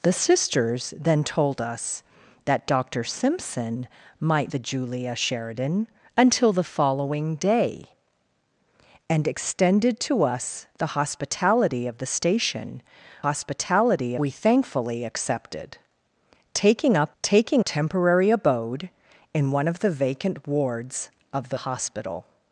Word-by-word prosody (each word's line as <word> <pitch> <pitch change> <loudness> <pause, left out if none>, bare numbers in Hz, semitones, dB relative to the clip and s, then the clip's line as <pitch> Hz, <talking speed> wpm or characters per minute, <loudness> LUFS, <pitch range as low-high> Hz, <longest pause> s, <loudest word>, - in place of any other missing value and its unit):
The 175 - +4
sisters 135 - +2
then 155 -1 +3
told 140 -5 0
us 115 0 -5 0.4
that - - +1
Doctor 130 -3 0
Simpson 125 - -3 0.3
might 155 -2 +1
the 140 - -3
Julia 125 0 -5
Sheridan 130 - -2 0.3
until 240 -2 +6
the 180 -1 +1
following 150 +1 -1
day, 205 +10 +1 1.2
and 155 -1 +1
extended 210 +6 +2
to 280 -7 +2
us 125 0 -4
the 165 - -3
hospitality 145 - +1
of 120 -2 -7
the 130 - -7
station, 175 - -1 0.4
hospitality 145 - +1
we 145 -2 0
thankfully 130 - +1
accepted, 110 - -5 0.8
taking 220 - +4
up 150 +1 0
taking 220 +3 +4
temporary 180 +2 +3
abode 130 - 0 0.5
in 140 -3 +1
one 140 +2 +1
of 170 +2 -2
the 210 - +3
vacant 140 +2 -3
wards 130 -3 -3 0.3
of 130 -2 -4
the 130 - -4
hospital. 130 -1 -6
145 Hz, 115 wpm, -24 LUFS, 130-190 Hz, 1.2 s, until